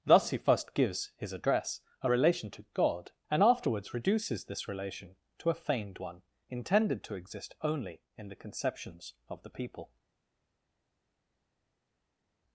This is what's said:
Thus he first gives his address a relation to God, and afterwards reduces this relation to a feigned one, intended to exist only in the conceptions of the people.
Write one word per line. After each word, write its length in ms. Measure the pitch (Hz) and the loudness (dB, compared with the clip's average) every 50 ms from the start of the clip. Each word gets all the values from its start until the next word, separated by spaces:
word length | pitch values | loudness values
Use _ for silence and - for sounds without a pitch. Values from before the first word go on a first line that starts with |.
| _ | _
Thus 260 | 139 160 190 - - | 8 8 8 8 2
he 60 | 143 | -6
first 360 | 117 _ - 123 - - - _ | 0 _ 4 4 4 2 -4 _
gives 380 | - 131 101 90 - - - _ | 2 2 2 0 -6 -8 -10 _
his 160 | _ 107 92 92 | _ -8 -8 -8
address 480 | 90 - 135 131 110 - - - - _ _ _ _ | -4 0 0 0 0 0 -4 -10 -10 _ _ _ _
a 100 | - 123 | 0 2
relation 420 | 123 120 135 170 170 - - 104 | 2 4 4 4 2 2 -6 -10
to 140 | - - 104 _ | -10 -12 -18 _
God, 380 | _ - 170 120 90 87 - - _ _ _ _ | _ 2 2 2 2 -2 -8 -14 _ _ _ _
and 140 | 151 156 | 2 4
afterwards 500 | 196 233 247 233 - 135 113 104 95 - | 6 6 4 4 0 0 0 0 -4 -4
reduces 520 | - 120 120 180 214 214 - - 117 98 - | -8 -2 0 2 2 2 0 -2 -4 -4 -4
this 240 | - 101 - - - | -8 -8 -8 -6 -6
relation 480 | 98 95 98 98 - - - 87 - _ _ _ _ _ | -6 -4 -4 -6 -8 -10 -14 -16 -20 _ _ _ _ _
to 120 | - 165 | -2 -2
a 40 | 160 | -2
feigned 440 | - - - 139 113 104 101 92 | 0 -2 -2 -2 -2 -2 -6 -8
one, 240 | - 95 87 87 90 _ _ _ _ _ _ | -8 -10 -10 -10 -12 _ _ _ _ _ _
intended 540 | 123 120 117 - 185 214 220 190 135 101 - | -8 -8 -2 2 4 4 4 4 0 -2 -2
to 100 | - 107 | -6 -6
exist 400 | 95 90 - - 101 - - - _ | -6 -6 -10 -12 -12 -12 -12 -12 _
only 400 | - 151 156 151 110 92 82 - _ _ _ | -2 -2 -2 -2 -4 -6 -10 -12 _ _ _
in 120 | - 101 | -14 -12
the 80 | 101 95 | -12 -12
conceptions 800 | _ - 107 - - - - - - - 95 85 85 - - _ _ _ | _ -12 -12 -10 -4 -4 -4 -4 -4 -14 -14 -14 -14 -18 -18 _ _ _
of 140 | _ 92 87 | _ -12 -12
the 80 | - 87 | -12 -14
people. 440 | - - 185 - - - 85 _ _ _ _ _ _ _ _ _ _ _ _ _ _ _ _ _ _ _ _ _ _ _ _ _ _ _ _ _ _ _ _ _ _ _ _ _ _ _ _ _ _ _ _ _ _ _ _ _ _ _ _ _ | -8 -8 -8 -8 -8 -14 -16 _ _ _ _ _ _ _ _ _ _ _ _ _ _ _ _ _ _ _ _ _ _ _ _ _ _ _ _ _ _ _ _ _ _ _ _ _ _ _ _ _ _ _ _ _ _ _ _ _ _ _ _ _